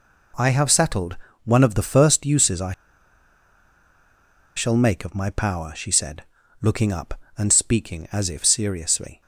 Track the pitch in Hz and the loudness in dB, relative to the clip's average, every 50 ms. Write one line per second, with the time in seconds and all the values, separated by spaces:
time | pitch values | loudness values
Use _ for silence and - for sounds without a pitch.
0 | _ _ _ _ _ _ - - 123 131 127 135 147 135 - - 165 151 - 104 | _ _ _ _ _ _ -6 -2 0 2 2 2 2 2 2 2 2 0 -2 -4
1 | 90 87 - - - - _ _ _ 110 117 127 135 120 98 - - - - 135 | -4 -6 -10 -12 -14 -18 _ _ _ 2 6 6 6 4 4 -2 -4 2 4 6
2 | 147 156 - - - 139 147 139 - - 95 85 92 92 98 _ _ _ _ _ | 6 6 4 0 0 0 2 2 2 0 0 -4 -4 -8 -8 _ _ _ _ _
3 | _ _ _ _ _ _ _ _ _ _ _ _ _ _ _ _ _ _ _ _ | _ _ _ _ _ _ _ _ _ _ _ _ _ _ _ _ _ _ _ _
4 | _ _ _ _ _ _ _ _ _ _ _ - - 123 117 120 123 117 95 - | _ _ _ _ _ _ _ _ _ _ _ -6 -2 0 2 4 4 2 2 0
5 | - 87 - 98 95 101 - - - 104 92 85 80 78 78 - - 98 - - | -6 -8 -6 -4 -4 -4 -2 -2 -2 -2 -2 -4 -8 -10 -12 -12 -6 -2 -2 -2
6 | - 71 76 80 - _ _ _ _ _ _ _ - 110 - - 113 104 92 82 | -2 -2 -12 -14 -18 _ _ _ _ _ _ _ 0 0 2 2 0 -2 -2 -4
7 | - - - - - _ - - 104 104 - - - - 117 107 - - 92 80 | -6 -10 -12 -12 -12 _ -6 -4 0 2 2 0 2 2 0 0 0 -4 -14 -14
8 | 80 - - 104 101 90 80 - - - - - 107 104 95 85 80 - - - | -12 -6 -4 -4 -4 -4 -6 -2 0 0 0 0 -2 -4 -6 -6 -2 -4 -4 -4
9 | - - - _ _ | -4 -12 -18 _ _